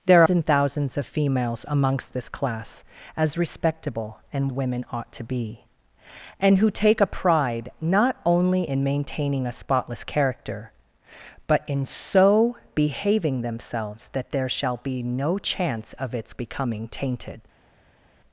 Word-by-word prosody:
There 175 -2 +10
and 175 -3 +2
thousands 140 -2 +2
of 145 - -2
females 130 -5 -1
amongst 135 -2 0
this 125 -2 -3
class 115 -5 -5 0.3
as 155 +1 +1
respectable 150 -10 -2
and 140 -1 -1
women 125 -2 -3
ought 120 -1 -6
to - - -7
be, 115 -2 -5 0.8
and 195 0 +7
who 215 +3 +5
take 215 +1 +3
a 200 - +7
pride 135 -12 +1
not 200 +10 +3
only 180 0 +3
in 135 0 0
maintaining 140 -1 -1
a 120 - -3
spotless 125 -2 -1
character, 135 -4 -2 0.7
but - - +3
in 140 -1 -1
so 210 - +4 0.2
behaving 150 - +1
themselves 115 -1 -6
that 135 -2 -5
there 130 -2 -1
shall 125 -1 0
be 130 -1 -5
no 135 +9 -1
chance 120 - -2
of 130 -2 -6
its 115 -2 -4
becoming 115 -2 -5
tainted. 125 +1 -5
135 Hz, 140 wpm, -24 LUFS, 125-165 Hz, 0.8 s, There